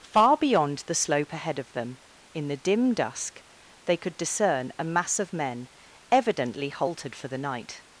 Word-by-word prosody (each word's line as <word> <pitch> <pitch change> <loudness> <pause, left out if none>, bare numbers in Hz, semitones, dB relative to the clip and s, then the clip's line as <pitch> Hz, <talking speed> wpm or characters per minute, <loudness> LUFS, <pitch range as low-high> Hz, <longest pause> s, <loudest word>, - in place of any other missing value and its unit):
Far 225 +7 +7
beyond 205 - +3
the 170 - -2
slope 145 -3 +2
ahead 160 -2 -5
of 135 -4 -8
them, 125 +1 -7 0.3
in 155 -3 -5
the 145 0 -3
dim 220 - +3
dusk, - - -4 0.4
they 175 - +4
could 170 0 -7
discern 170 - +1
a - - -3
mass 175 +4 +1
of 200 -4 -3
men, 130 -7 -5 0.4
evidently 140 - +2
halted 165 +3 -4
for 140 - -10
the 130 - -6
night. 135 -4 -7
160 Hz, 175 wpm, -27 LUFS, 140-190 Hz, 0.4 s, Far